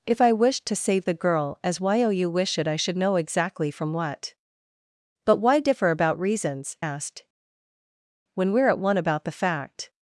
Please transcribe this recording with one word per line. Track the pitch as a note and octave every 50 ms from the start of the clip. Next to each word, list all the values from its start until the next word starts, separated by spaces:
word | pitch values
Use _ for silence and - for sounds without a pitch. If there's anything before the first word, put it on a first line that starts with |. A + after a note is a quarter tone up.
| _
If | - A#3 -
I | B3 A#3 A#3
wished | G#3 A#3 B3+ C4+ - _
to | - G#3
save | - - - F#3+ F#3+ F3+
the | - F3
girl | E3 - F3+ E3+ D#3 D3 C#3+ - _
as | - F3+ F3 F3+
YOU | F#3 F#3+ G#3 A#3 B3 A3 G3+ F3+ F3+ F3
wish | E3+ F3+ F#3 - -
it | - D3 D#3
I | D3+
should | E3 - - F3
know | F3+ F#3 G3 G3
exactly | F3 D#3+ - - F3+ E3 F3+ _ - D#3+ D3
from | - - D#3 D3+ D#3+
what. | E3 E3 D3+ C3+ _ - - _ _ _ _ _ _ _ _ _ _ _ _ _ _ _ _ _ _ _
But | - G#3+
why | G3 G#3 A#3+ C#4 D4+
differ | D4 C#4+ B3+ - G3+ F3
about | E3 D#3 E3+ D#3+ D3+
reasons," | - F3+ G3 G#3+ G#3 - D#3 C#3 C3+ C3+ - - _
asked, | - D#3 C#3+ D3 - - _ - _ _ _ _ _ _ _ _ _ _ _ _ _ _ _ _ _ _ _ _ _ _ _
"when | F#3 F#3 F#3+ G3
we're | B3 C4+ B3
at | F3+ -
one | F#3+ G3 G3+
about | F#3 D#3+ E3 D#3 D3+ _
the | E3+
fact? | D3+ - G3 F#3 E3 D3 C3+ - _ - - - _ _ _